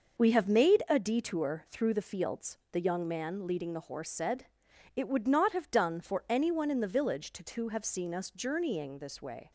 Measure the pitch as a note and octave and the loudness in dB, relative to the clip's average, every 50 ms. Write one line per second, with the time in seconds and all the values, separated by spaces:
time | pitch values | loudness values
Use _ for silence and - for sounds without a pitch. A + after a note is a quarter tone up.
0 | _ _ _ - A#3 A3+ A#3 A#3 F#3 F#3+ G#3 A3 C4+ F4+ G#4 G#4 - - D#4 C4+ | _ _ _ 4 4 6 6 6 4 6 6 6 8 8 8 6 6 4 2 2
1 | F#3 G#3+ A3+ A#3 - - - E3 D#3 C3+ D#3 E3 - _ - - A3+ A3+ A3 G3+ | 2 2 -2 -2 -2 -2 -2 -2 0 -2 -2 -6 -8 _ -4 0 0 2 2 0
2 | F#3 - - F#3+ E3+ - A#2 - - - - _ _ _ - F3+ F3 F#3 F3 F3 | -2 -4 -4 -2 -2 -2 -2 -6 -10 -14 -14 _ _ _ -4 0 0 0 0 0
3 | F3 E3 E3+ D#3+ D#3+ D#3+ F#3 G3+ F#3+ F3 F3+ F3 E3+ E3+ E3 D#3+ D#3+ - - C#3 | -2 -2 -4 -4 -4 -4 -6 -6 -4 -4 -4 -2 -2 -4 -6 -6 -8 -8 -10 -8
4 | D#3+ - - - D#3+ F3+ B3 C4 - _ _ _ _ _ _ - - - _ - | -8 -8 -6 -4 -2 -2 -2 -4 -6 _ _ _ _ _ _ -20 -20 -8 _ -6
5 | C4 F#3+ C4+ C4+ G3+ B3+ C#4 D4+ F4+ G#4+ F4+ F#4 D4+ _ - A#3 F3+ E3 E3 E3+ | -4 -2 -2 0 2 4 4 4 4 2 0 -4 -6 _ 2 2 2 2 -2 -6
6 | - - G3 - - - A#3 C4 D4+ E4+ E4+ D#4+ D4+ D4 C#4+ B3 A3 F#3+ F#3 C4+ | -6 -4 -4 -4 -2 0 0 0 2 0 0 0 -2 -2 0 -2 -2 0 0 0
7 | D4 A3+ C#3 C#3+ D#3 - - - E3+ - - A#3 A#3 A3+ G#3 A3+ G#3+ - - F#3+ | 0 0 -2 -4 -6 -12 -16 -14 -16 -10 -8 -6 -6 -4 -4 -6 -6 -4 -6 -4
8 | F3 F3 E3+ F#3 F#3+ - _ - - B3+ D4 E4+ F4 D#4 G#3 D#3 D3 C3+ C3+ C#3 | -4 -4 -4 -6 -6 -8 _ -8 -6 -4 -2 -2 -2 -2 -2 -4 -4 -6 -10 -10
9 | D3 C#3 - - - C3+ A#2 A#2+ - - | -12 -12 -12 -10 -10 -10 -10 -12 -14 -16